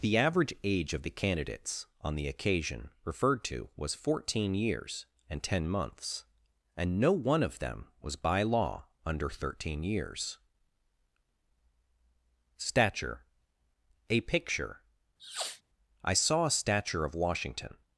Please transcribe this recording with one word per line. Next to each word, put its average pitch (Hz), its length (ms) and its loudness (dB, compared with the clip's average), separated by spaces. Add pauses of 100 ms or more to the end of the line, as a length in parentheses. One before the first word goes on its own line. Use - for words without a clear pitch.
The 107 160 6
average 165 460 4
age 90 320 0
of 71 80 -4
the - 80 -6
candidates, - 760 -2 (140)
on 76 160 -2
the 73 100 -2
occasion 76 600 -2 (160)
referred 127 400 0
to, - 320 -8
was 73 180 -4
fourteen 107 600 0
years 101 520 -2 (220)
and 76 140 -4
ten 82 260 0
months, - 560 -4 (500)
and 90 240 0
no 135 140 6
one 151 300 2
of - 160 0
them 57 300 -8 (120)
was 73 160 -6
by 90 260 2
law 110 460 0 (160)
under 73 240 -2
thirteen 76 560 -4
years. - 540 -4 (2250)
Stature - 680 0 (840)
A 113 140 4
picture; - 600 -4 (1200)
"I 95 100 2
saw 160 320 4
a 143 60 2
stature 104 520 2
of 76 120 -2
Washington." 85 600 -2 (220)